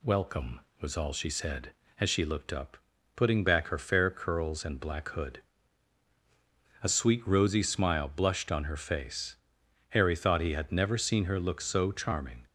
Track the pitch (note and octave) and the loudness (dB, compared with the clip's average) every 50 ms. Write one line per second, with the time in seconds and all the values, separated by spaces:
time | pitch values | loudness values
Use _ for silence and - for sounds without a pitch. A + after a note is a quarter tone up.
0 | - B2+ G2+ G2 F2+ - - D#2 C#2+ A#1+ A#1+ - _ _ _ _ - C#2+ - E2+ | 2 2 2 2 2 -2 -4 -6 -6 -6 -10 -12 _ _ _ _ -8 -6 -4 -2
1 | D#2 D2 C#2+ - - D#2+ D2+ - - D#2+ C#2+ C2+ - - - _ _ _ _ - | -4 -2 -4 -4 -6 -4 -6 -4 -4 -4 -6 -6 -10 -14 -20 _ _ _ _ -2
2 | G#2 F#2+ - - E2 D2+ D#2 D#2 - - - C#2 C2+ - - - _ _ _ _ | -2 0 0 0 0 -2 -2 -6 -6 -6 -8 -8 -8 -10 -16 -20 _ _ _ _
3 | _ _ _ - B2 A2+ A2+ A2 F#2 F#2 F2 E2 D#2 - E2+ D2+ - - G2 F#2 | _ _ _ 2 2 4 4 4 4 4 4 4 2 -2 -6 -6 -2 2 2 4
4 | F2+ F#2 - - - - E2+ E2+ E2 D#2 D#2+ D#2 - D#2+ D2+ C2 - D#2 D2 D#2 | 4 2 0 -4 -4 -2 -2 -2 -2 -2 -4 -6 -6 -8 -8 -6 -6 -6 -6 -6
5 | - - - E2 D2 C2 - - _ _ _ _ _ _ _ _ _ _ _ _ | -8 -8 -6 -6 -6 -6 -8 -16 _ _ _ _ _ _ _ _ _ _ _ _
6 | _ _ _ _ _ _ _ _ _ _ _ _ _ _ _ - - - - - | _ _ _ _ _ _ _ _ _ _ _ _ _ _ _ -4 -2 0 0 4
7 | - A#2 A#2 A#2+ - F#2+ F#2+ G2 G2+ G2+ G2 G#2+ G2 - - - F#2+ F2+ E2 D#2 | 4 4 4 4 2 4 6 6 6 6 4 2 0 0 0 2 2 4 4 2
8 | C#2+ C#2 D2 - F#2+ F#2+ F2+ - - - F2 D2+ D2+ C#2+ D2 D2 - - E2+ D2 | 0 -4 0 2 2 2 2 0 -4 -2 -2 -2 -2 -4 -6 -8 -4 -4 -4 -4
9 | C2 A#1 - - - - - _ _ _ _ _ _ _ _ _ _ _ - A2+ | -4 -8 -8 -8 -10 -10 -12 _ _ _ _ _ _ _ _ _ _ _ 2 4
10 | G2 F2 E2+ D#2+ - G2 F2 D#2+ E2 E2+ D2 D2+ D#2 - F2 F2+ G2 G2+ A#2 A2 | 4 4 2 2 2 2 2 4 2 0 -2 -2 -4 -2 0 0 0 0 0 -2
11 | - - A#2 G#2+ F#2+ F2 G2 F#2 F2 F2+ F2 - - - - F#2+ F#2 F#2+ G2+ - | 0 0 0 0 0 0 -2 -2 -2 -4 -4 -4 -6 -2 0 0 0 0 -2 -4
12 | - A#2 F#2+ D2+ C#2 B1+ - - - _ | -4 -4 -4 -4 -4 -8 -12 -16 -18 _